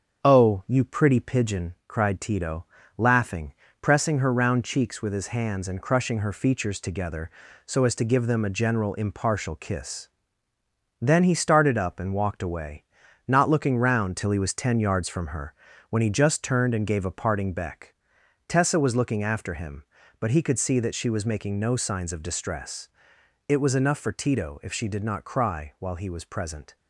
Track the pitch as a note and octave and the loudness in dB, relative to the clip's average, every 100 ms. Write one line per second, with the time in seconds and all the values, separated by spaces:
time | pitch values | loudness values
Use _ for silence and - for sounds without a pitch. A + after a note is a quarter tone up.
0 | _ _ C#3 C3+ A#2 G2 - C3 A#2+ - | _ _ 6 8 8 4 0 0 0 2
1 | D3 B2 - B2+ A2+ G2 E2+ - _ - | 4 4 2 0 0 -2 -4 -10 _ 0
2 | G#2 F#2 - G2+ E2 D#2+ - - - - | 0 0 -2 -2 -2 -6 -10 -20 -20 0
3 | A#2 B2 A2 E2+ D2 _ _ _ - D3 | 4 4 2 -8 -10 _ _ _ 2 2
4 | - D3 C3 B2 B2 B2 - C#3 A2+ - | 2 0 2 2 2 2 0 -2 -2 -4
5 | G#2+ G2 - A#2 A2+ F#2+ F#2 F#2 - C3 | -4 -4 -4 -4 -4 -4 -6 -8 0 0
6 | - A2 G#2 F#2+ C3 B2+ G#2+ F#2+ - F2 | 0 -2 -4 0 0 0 -2 -4 -6 -6
7 | F2 D#2+ D#2+ - - - - C3+ B2+ - | -6 -6 -10 -14 -20 -20 -4 2 2 2
8 | A2+ B2+ A#2 A2+ G#2+ F#2+ A2+ A2+ G#2 G2 | 0 2 2 0 0 0 0 2 -2 -2
9 | G#2 - A#2 G#2 - D#2 - E2+ - - | -6 -2 -2 0 -4 -10 -8 -8 -8 -12
10 | - _ _ _ _ _ _ _ _ _ | -14 _ _ _ _ _ _ _ _ _
11 | A#2+ E3+ F3+ E3 - D#3 D3 A2 F2+ - | 4 6 4 2 4 6 6 2 -2 -4
12 | F#2 G2 G#2 - F#2 E2+ D2+ D2+ _ _ | -4 -2 -2 -2 -6 -4 -8 -12 _ _
13 | _ _ - C3+ C3 D3+ C#3+ B2 B2 B2 | _ _ 2 2 4 2 2 2 2 2
14 | F#2+ F2+ G2+ G2+ F#2+ - B2+ A#2 G#2 F#2 | 0 -2 0 0 0 -2 0 2 2 0
15 | F2 - E2 D#2 C#2+ _ - - _ A2+ | -2 -6 -6 -6 -10 _ -20 -20 _ 0
16 | A2+ G2+ D3 - - B2+ B2 A2+ G#2 G#2 | 0 2 2 2 -2 0 2 0 0 0
17 | F#2 - A#2 G#2 G2 F2 D#2+ - - _ | -2 -2 -2 0 -2 -4 -8 -10 -20 _
18 | _ _ _ _ - E3+ F3 F3 C3+ A#2 | _ _ _ _ 0 2 2 2 2 2
19 | A#2 G#2+ G#2 A2 - E2 D#2+ C#2+ _ _ | 0 0 -2 -2 -4 -8 -10 -12 _ _
20 | - _ A2+ D3+ D3+ A#2+ - B2+ A2+ - | -20 _ 0 0 2 -2 0 0 0 -2
21 | B2 A2 G#2+ G#2+ G#2 G2+ A2+ B2 - F#2+ | -2 -2 -2 -4 -4 -2 0 -2 -2 -4
22 | E2+ E2+ E2+ - - D#2 - - - _ | -4 -6 -6 -6 -6 -8 -10 -14 -16 _
23 | _ _ _ _ - C#3+ C#3 C3 C3+ D3 | _ _ _ _ 0 2 2 2 2 0
24 | - - C#3+ B2+ D#2 D2 F#2+ - G#2+ G2+ | -4 -4 -2 0 -2 -8 -10 -6 -4 -4
25 | A2 G2+ - C3+ A2+ D#2+ D2+ _ F#2+ F2 | -4 -6 -4 0 0 -2 -8 _ -8 -6
26 | G2 E2+ - - E2+ D#2 C2+ _ | -6 -8 -8 -8 -6 -8 -16 _